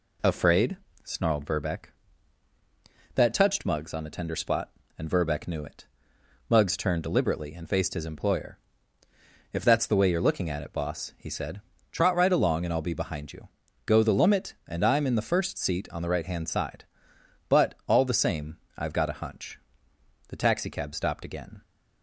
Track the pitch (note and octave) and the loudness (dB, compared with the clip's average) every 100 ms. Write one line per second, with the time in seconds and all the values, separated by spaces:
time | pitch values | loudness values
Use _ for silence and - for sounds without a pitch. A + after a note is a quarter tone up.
0 | _ _ G2+ - F2 F2 B2+ F#3 _ _ | _ _ 0 4 4 4 2 -4 _ _
1 | - - F2 D2 D2 D#2 D#2 F2 - _ | -14 -2 0 0 0 -2 -2 -6 -10 _
2 | _ _ _ _ _ _ _ _ _ _ | _ _ _ _ _ _ _ _ _ _
3 | _ - A#2+ - G3+ - - D#2 D#2 D#2+ | _ 0 2 4 0 2 -2 -2 -2 -8
4 | D#2 - E2 D#2+ - D#2+ - _ _ - | -6 -6 -4 -4 -2 -2 -2 _ _ -10
5 | D#2+ F2+ E2 D#2 - D#2+ D2 - - _ | 0 2 2 0 -2 -6 -8 -14 -20 _
6 | _ _ _ _ _ A2+ G2+ - G2 F2 | _ _ _ _ _ 4 4 0 0 0
7 | E2 G2+ A2+ D2 D2+ E2 E2 F#2+ F#2 F#2 | 2 0 0 -2 -6 -10 -2 0 0 -2
8 | D#2+ D#2 G2+ E2+ - - _ _ _ _ | -6 -2 0 0 -4 -18 _ _ _ _
9 | _ _ _ _ _ F#2+ A#2 A2+ - G2 | _ _ _ _ _ 0 4 4 4 2
10 | F#2+ E2+ A2+ - E2+ D2 D2 D2+ D2 D2+ | 4 4 0 0 -4 -4 -6 -4 -4 -6
11 | - _ - - D2 G2 _ _ _ - | -12 _ -12 -8 -8 -8 _ _ _ 0
12 | F3 F3 F#3 F3 F#2 D#2+ F2 E2 D#2+ D#2+ | 0 4 2 4 2 2 0 -2 -2 -4
13 | D#2+ D#2 D2 - - _ _ _ - A2 | -4 -6 -8 -14 -18 _ _ _ 4 4
14 | A2 G2+ F3 G3+ - - - E2+ G#2+ C#3+ | 6 4 4 4 -2 -18 -8 0 2 2
15 | C#3+ A#2 - F3+ F#3 - - F2+ - E2+ | 2 0 0 -2 -2 -6 -4 -4 -4 -6
16 | E2+ F2 E2 F2 D#2+ G2 D#2+ - - _ | 0 0 0 -4 -4 -4 -4 -8 -20 _
17 | _ _ _ _ _ D3 C3 - - A#2 | _ _ _ _ _ 4 4 -2 2 2
18 | C3 A#2 B2+ D#2+ D2 E2 _ - D#2+ D#2+ | 4 0 0 -2 -6 -12 _ -6 -4 0
19 | D#2 D2+ D2+ - - - _ _ _ _ | -2 -4 -10 -10 -16 -18 _ _ _ _
20 | _ _ - - A#2+ G#2+ - - D2+ D2 | _ _ -16 -2 0 0 -4 -6 -8 -4
21 | E2 D2 D2+ D#2 - G2 _ _ _ _ | -4 -4 -8 -10 -12 -16 _ _ _ _